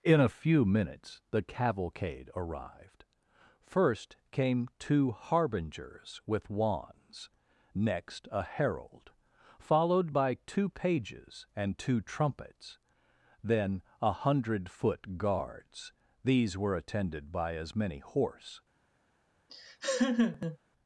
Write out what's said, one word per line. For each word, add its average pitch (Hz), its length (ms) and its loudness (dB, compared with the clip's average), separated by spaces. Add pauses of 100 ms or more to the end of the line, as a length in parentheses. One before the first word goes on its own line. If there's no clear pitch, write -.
In 160 160 8
a 127 100 6
few 156 360 4
minutes 95 640 0
the 107 140 0
cavalcade 90 920 -4
arrived. 80 720 -10 (560)
First - 560 0 (160)
came 127 380 0 (100)
two 139 320 4
harbingers 101 1120 -4
with 107 240 -2
wands. - 800 -4 (440)
Next 95 580 -2
a 101 120 -2
herald, - 680 -6 (460)
followed 170 560 2
by 135 220 0 (120)
two 196 220 -2
pages - 800 -6 (100)
and 101 220 -2
two 120 240 0
trumpets. - 760 -6 (640)
Then 101 400 0 (200)
a 107 100 4
hundred 110 580 0
foot 95 480 -2
guards. 85 760 -4 (320)
These 120 320 4
were 98 180 0
attended 80 560 -4
by 82 240 -2
as 80 180 -8
many 95 260 -2
horse. - 600 -4 (2250)